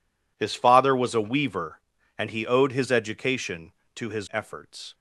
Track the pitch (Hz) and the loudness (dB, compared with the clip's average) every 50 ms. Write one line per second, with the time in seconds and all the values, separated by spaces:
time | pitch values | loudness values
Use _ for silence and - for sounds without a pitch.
0 | _ _ _ _ _ _ _ _ 110 104 - - - 123 123 131 127 139 135 127 | _ _ _ _ _ _ _ _ -6 -6 -4 2 6 8 8 8 6 6 2 2
1 | 123 113 120 117 104 104 123 147 147 117 - 92 82 78 - _ _ _ _ _ | 0 0 0 -2 -2 -2 -2 -2 -2 -2 -4 -6 -8 -8 -12 _ _ _ _ _
2 | _ _ _ - 107 101 107 110 110 - 123 131 139 139 120 139 127 117 127 117 | _ _ _ -6 -6 -4 -4 -6 0 2 4 4 4 4 2 -2 0 2 2 0
3 | 104 107 107 - - 131 131 117 - - 92 82 82 87 _ _ _ _ _ - | 0 -2 -10 -4 -4 -4 -4 -4 -6 -8 -10 -12 -12 -20 _ _ _ _ _ -12
4 | 120 107 104 110 98 - - 110 101 - - 76 - _ - - - - - _ | -10 -8 -8 -8 -8 -6 -8 -8 -8 -8 -16 -18 -18 _ -18 -18 -18 -18 -18 _